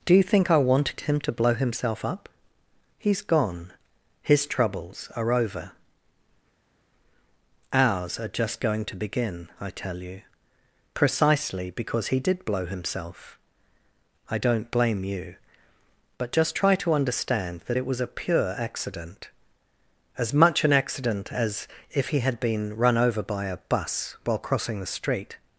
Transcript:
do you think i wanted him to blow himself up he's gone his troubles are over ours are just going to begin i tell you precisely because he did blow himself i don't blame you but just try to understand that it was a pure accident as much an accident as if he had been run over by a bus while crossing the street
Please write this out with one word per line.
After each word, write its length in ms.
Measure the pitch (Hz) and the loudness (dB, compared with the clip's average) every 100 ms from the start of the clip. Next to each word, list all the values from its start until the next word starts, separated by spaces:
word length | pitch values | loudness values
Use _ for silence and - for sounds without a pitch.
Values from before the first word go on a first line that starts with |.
do 120 | - | 6
you 80 | 190 | 6
think 260 | 190 202 180 | 8 4 6
i 80 | 160 | 4
wanted 440 | 127 131 143 - | 6 4 2 -4
him 180 | - 147 | -2 0
to 100 | - | -2
blow 220 | 117 117 | 2 2
himself 500 | 117 127 - 117 110 | 4 0 0 -2 -2
up 240 | 113 190 - _ _ _ _ _ _ _ | -4 -6 -12 _ _ _ _ _ _ _
he's 240 | 208 196 | 0 0
gone 500 | - 160 107 87 87 - _ _ _ _ | 2 2 2 -2 -12 -18 _ _ _ _
his 240 | - 147 - | 4 4 4
troubles 640 | - 110 98 85 - - | 0 0 0 -10 -14 -10
are 160 | - 113 | -4 0
over 400 | 123 110 92 87 - _ _ _ _ _ _ _ _ _ _ _ _ _ _ _ _ _ _ _ | 2 0 -4 -10 -16 _ _ _ _ _ _ _ _ _ _ _ _ _ _ _ _ _ _ _
ours 460 | 131 127 95 90 - | 2 4 2 -4 -6
are 100 | 107 | -6
just 320 | - 110 - | -2 -4 -2
going 240 | 117 107 | -2 -2
to 100 | 104 | -4
begin 540 | 95 104 127 113 87 85 - | -6 -4 -2 -2 -4 -12 -10
i 120 | 98 | -10
tell 260 | - 95 90 | -8 -8 -6
you 240 | 90 95 _ _ _ _ _ _ _ | -8 -12 _ _ _ _ _ _ _
precisely 760 | - 139 - 151 151 - 95 92 | 0 0 4 4 4 0 -6 -6
because 380 | 107 117 120 - | -6 -4 -4 -2
he 100 | 131 | 0
did 260 | 131 180 | 0 -2
blow 220 | - 98 87 | -2 -2 -2
himself 720 | 95 87 92 85 - - - _ _ _ _ _ _ _ _ - | -6 -6 -8 -8 -12 -20 -20 _ _ _ _ _ _ _ _ -6
i 80 | 110 | 0
don't 340 | 123 117 - | 2 0 0
blame 320 | 120 117 101 | 0 2 0
you 320 | 95 98 87 - _ _ _ _ _ _ _ _ | -2 -6 -8 -14 _ _ _ _ _ _ _ _
but 140 | 123 | -2
just 220 | - 160 | 0 0
try 200 | - 196 190 | 2 2 2
to 160 | 170 | 2
understand 720 | 151 131 - - 117 90 87 | 2 0 -2 -2 -2 -2 -6
that 140 | - 123 | -4 -4
it 100 | 135 | -2
was 140 | 123 | -4
a 60 | 123 | -4
pure 480 | - - 165 98 95 | -6 0 0 0 -2
accident 720 | 117 - - 92 82 92 - _ _ _ _ _ _ _ _ - | -6 -6 -8 -8 -12 -16 -20 _ _ _ _ _ _ _ _ -6
as 160 | 113 | 0
much 300 | 143 170 - | 4 4 4
an 80 | 147 | 2
accident 580 | 143 - - 123 101 95 | 2 0 -4 -2 -2 -4
as 380 | 107 113 104 - - - | -2 -2 -2 -12 -20 -4
if 180 | 147 - | -4 0
he 120 | 147 | 0
had 200 | 123 120 | 0 0
been 340 | 117 107 104 110 | 0 0 -2 2
run 200 | 123 117 | 4 4
over 260 | 123 110 | 2 0
by 220 | 98 101 | -4 -4
a 140 | 98 92 | -2 -6
bus 580 | _ 113 85 - - - | _ -2 -2 -8 -8 -8
while 140 | - 110 | -4 -4
crossing 420 | - 127 - 104 | -2 -2 -2 -6
the 60 | 92 | -6
street 500 | - - 110 101 - _ | -6 -4 -4 -6 -18 _